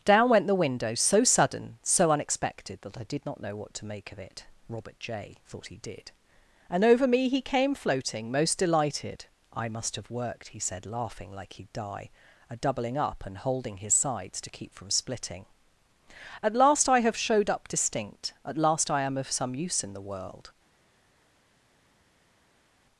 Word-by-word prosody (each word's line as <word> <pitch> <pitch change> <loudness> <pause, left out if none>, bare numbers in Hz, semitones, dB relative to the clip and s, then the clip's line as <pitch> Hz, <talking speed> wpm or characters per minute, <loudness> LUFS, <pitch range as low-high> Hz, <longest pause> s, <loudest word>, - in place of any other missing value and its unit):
Down 215 +4 +7
went 215 -4 +5
the 200 - +3
window 125 -10 -1
so 200 - +5
sudden, 235 - +4
so 175 -4 +5
unexpected 150 -1 -3
that - - -15
I - - -10
did 145 +7 -8
not 145 - -9
know 105 -2 -9
what 105 - -13
to - - -9
make 105 -2 -12
of - - -18
it. - - -15 0.2
Robert 115 -4 -13
J - - -10
thought - - -14
he - - -18
did, - - -15 0.6
and 175 +4 0
over 235 +4 +7
me 255 0 +3
he 270 +1 0
came 270 +2 +1
floating, 120 - -3
most 150 +5 +2
delighted. 160 -6 -1 0.3
"I 115 +1 -5
must 115 0 -5
have 105 -1 -13
worked," 120 0 -8
he 110 - -17
said, 95 -3 -5
laughing 115 -4 -9
like 100 +1 -14
he'd 95 +3 -20
die, 100 -4 -10 0.4
a 115 - -11
doubling 125 0 -3
up 150 - -3
and 95 0 -13
holding 130 -5 -5
his 105 0 +1
sides - - +2
to - - -12
keep - - -16
from 95 +2 -18
splitting. 100 - -2 0.9
"At 215 +2 0
last 280 +3 +6
I 255 -2 +6
have 230 -2 +1
showed 210 -3 +2
up - - -3
distinct; 115 - -2
at - - -9
last 155 +1 +3
I 145 -2 +1
am 135 0 -3
of 135 - -6
some 125 -1 -2
use 170 - -1
in 100 - -12
the 100 0 -13
world. 95 -2 -13
135 Hz, 180 wpm, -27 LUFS, -, 0.9 s, Down